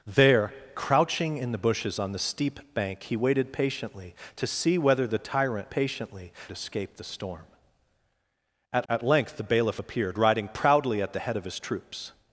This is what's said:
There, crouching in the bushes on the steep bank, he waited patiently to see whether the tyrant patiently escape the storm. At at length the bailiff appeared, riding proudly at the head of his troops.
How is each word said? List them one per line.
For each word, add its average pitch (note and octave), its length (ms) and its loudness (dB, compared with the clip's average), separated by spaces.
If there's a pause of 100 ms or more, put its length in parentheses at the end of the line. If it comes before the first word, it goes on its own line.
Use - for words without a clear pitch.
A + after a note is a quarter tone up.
There, A#2+ 460 6 (200)
crouching D#3 640 0
in B2 140 -4
the A2+ 60 -4
bushes G#2+ 420 -2
on G2 120 -2
the F#2+ 80 -6
steep - 540 -6
bank, G2 300 -4
he - 120 -4
waited C3 380 0
patiently G#2+ 640 -6 (200)
to - 120 -6
see F3 300 0
whether C3+ 280 4
the A2 140 -2
tyrant C3 540 -4
patiently G#2+ 640 -6 (180)
escape - 460 -8
the G#2 80 -16
storm. F2 400 -10 (1300)
At B2 160 0
at A#2 180 0
length C#3 320 4
the A2 60 -8
bailiff A2+ 380 2
appeared, G#2 400 -2
riding A2 300 4
proudly C3+ 520 4
at G2 120 -2
the F#2+ 80 -4
head A#2 160 -4
of F#2+ 80 -4
his F#2 160 -8
troops. - 540 -8 (180)